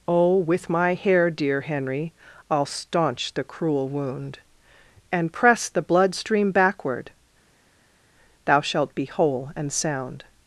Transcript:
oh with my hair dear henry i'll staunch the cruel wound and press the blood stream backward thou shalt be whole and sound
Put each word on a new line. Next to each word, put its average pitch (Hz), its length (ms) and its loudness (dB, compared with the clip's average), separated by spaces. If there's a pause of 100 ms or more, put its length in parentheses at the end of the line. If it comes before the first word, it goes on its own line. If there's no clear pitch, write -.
oh 175 300 4
with 175 300 0
my 175 280 2
hair 180 360 4
dear 139 300 0
henry 139 540 -4 (360)
i'll 143 160 0
staunch - 680 -2
the 139 100 -4
cruel 143 460 -2
wound 139 500 -8 (720)
and 170 220 -2
press - 340 4
the 175 140 -2
blood 180 320 2
stream 208 380 0
backward 180 600 0 (1300)
thou 147 160 4
shalt 147 320 -2
be 139 120 -4
whole 135 500 0
and 151 180 -6
sound 135 520 -6 (220)